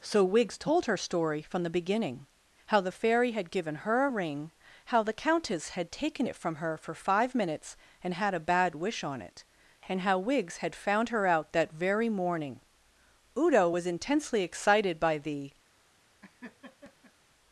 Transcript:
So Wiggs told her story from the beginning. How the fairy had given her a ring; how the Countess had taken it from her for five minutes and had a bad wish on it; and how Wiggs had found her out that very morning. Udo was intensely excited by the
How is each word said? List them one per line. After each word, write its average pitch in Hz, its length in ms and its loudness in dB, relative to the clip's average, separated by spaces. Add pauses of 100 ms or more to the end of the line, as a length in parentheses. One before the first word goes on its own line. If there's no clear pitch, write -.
So 208 200 4
Wiggs 190 340 4
told 330 300 2
her 202 100 2
story 156 460 0
from - 180 -4
the 175 80 -2
beginning. 170 560 -2 (420)
How 208 140 4
the 185 100 -4
fairy 233 420 2
had 202 180 -6
given 160 240 -2
her 226 300 0
a 285 40 0
ring; 165 440 -4 (340)
how 233 180 2
the 214 80 -2
Countess 311 580 0
had 175 220 -6
taken 294 340 -2
it 202 140 -2
from 165 200 -6
her 160 200 -4
for - 160 -12
five 214 400 2
minutes 180 440 -2 (260)
and 180 100 -4
had 190 220 -2
a 160 120 -4
bad 180 280 2
wish 180 280 -6
on 135 200 -6
it; - 200 -18 (460)
and 190 120 -2
how 190 180 2
Wiggs 202 400 -2
had 165 160 -4
found 214 340 0
her 220 160 0
out 165 280 2
that 160 200 0
very 196 380 0
morning. 170 500 -4 (760)
Udo 247 320 6
was 175 180 0
intensely 220 560 0
excited 196 560 2
by 160 180 2
the 147 360 -8 (2000)